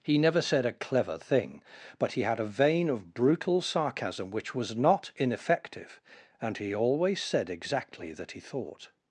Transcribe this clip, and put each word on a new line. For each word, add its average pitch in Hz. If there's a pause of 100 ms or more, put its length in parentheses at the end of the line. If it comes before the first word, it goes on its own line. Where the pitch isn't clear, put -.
He -
never 160
said 135
a 113
clever 98
thing, 107 (360)
but -
he 123
had 110
a 110
vein 151
of 95
brutal 160
sarcasm 120
which -
was 113
not 147
ineffective, - (400)
and 110
he 101
always 143
said 104
exactly 87
that 85
he -
thought. - (200)